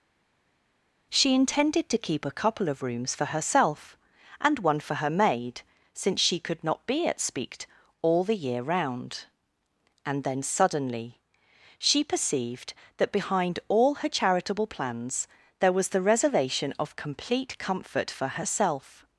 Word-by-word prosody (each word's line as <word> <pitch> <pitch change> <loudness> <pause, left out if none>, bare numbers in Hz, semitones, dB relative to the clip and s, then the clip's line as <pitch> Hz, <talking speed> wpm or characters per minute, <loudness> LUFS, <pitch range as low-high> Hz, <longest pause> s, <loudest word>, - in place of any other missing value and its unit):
She 270 -2 +6
intended 295 +5 +3
to 230 - +2
keep 165 -9 -4
a 140 - -4
couple 215 +2 -1
of 135 -2 -4
rooms 125 +1 -3
for 150 - -1
herself, 155 - +1 0.4
and 290 0 +3
one 150 -2 +2
for 150 +1 -5
her 150 -1 -1
maid, 125 - +1 0.3
since 195 -2 -1
she 180 - +5
could 165 0 -6
not 155 - -2
be 315 +7 0
at - - -2
Speakt - - -4 0.4
all 165 +2 +4
the 225 +3 +1
year 125 - -4
round... 150 -4 -3 0.8
And 140 -1 -3
then 135 -1 -3
suddenly 130 - 0 0.6
she 290 0 +5
perceived 130 - -2 0.2
that - - +1
behind 185 -3 0
all 250 +8 +5
her 305 - -3
charitable 205 - +1
plans 125 - -4 0.3
there 185 -1 +5
was 190 -1 +1
the 195 -2 +1
reservation 185 - +2
of 150 -1 -4
complete 245 - -4
comfort 190 -2 -3
for - - -4
herself. - - -2
175 Hz, 145 wpm, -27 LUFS, 140-225 Hz, 0.8 s, She